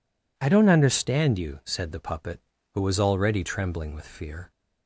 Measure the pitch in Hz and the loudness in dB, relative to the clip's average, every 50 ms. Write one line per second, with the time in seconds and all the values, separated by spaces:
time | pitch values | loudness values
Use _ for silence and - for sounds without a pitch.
0 | _ _ _ _ _ _ _ _ 139 139 190 208 220 202 175 160 143 131 - - | _ _ _ _ _ _ _ _ 0 4 4 6 6 6 6 6 6 4 2 0
1 | - - 123 147 160 143 113 92 85 76 69 71 _ - - - 90 78 78 82 | -2 -2 -2 0 2 0 0 0 -4 -6 -8 -12 _ -10 -6 -6 -6 -6 -8 -12
2 | - - 90 80 - 87 85 - _ _ _ _ _ _ _ 101 98 98 95 95 | -8 -8 -8 -8 -8 -10 -12 -12 _ _ _ _ _ _ _ -2 -2 0 2 2
3 | 101 98 98 92 98 107 107 98 82 - - - 95 90 85 85 78 76 73 78 | 2 2 2 2 0 0 0 -2 -4 -4 -4 -4 -4 -4 -4 -6 -8 -8 -10 -12
4 | - - - - 85 78 76 82 92 - _ _ _ _ _ _ _ | -14 -16 -14 -14 -12 -12 -12 -14 -16 -18 _ _ _ _ _ _ _